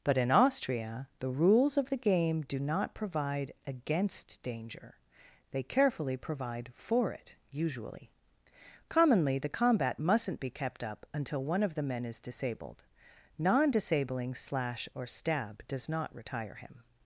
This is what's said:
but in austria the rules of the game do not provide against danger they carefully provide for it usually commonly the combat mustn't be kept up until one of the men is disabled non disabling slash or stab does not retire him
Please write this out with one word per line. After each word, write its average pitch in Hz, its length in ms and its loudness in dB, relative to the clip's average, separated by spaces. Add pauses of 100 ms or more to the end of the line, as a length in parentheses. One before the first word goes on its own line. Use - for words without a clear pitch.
but 139 140 2
in 123 140 2
austria 131 760 2 (120)
the 131 100 -2
rules 202 480 6
of 269 120 -2
the 269 80 -2
game 165 440 2
do 139 180 -4
not 156 360 -2
provide 143 580 -4 (140)
against 156 760 -2
danger 113 540 -10 (560)
they 135 120 -2
carefully 165 540 2
provide 120 580 -6
for 226 360 0
it - 240 -14 (160)
usually 139 580 -6 (800)
commonly 196 500 4
the 143 100 -4
combat 202 500 2
mustn't 185 400 4
be 131 100 -6
kept - 340 -6
up 107 300 -10
until 143 300 -4
one 170 200 0
of 170 120 -2
the 151 80 -2
men 123 200 -2
is 117 160 -6
disabled 113 640 -6 (540)
non 233 320 4
disabling 131 680 0
slash 123 600 -2
or 127 100 -6
stab 120 600 -2
does 135 200 -2
not 160 280 -4
retire 113 400 -8
him - 280 -18 (220)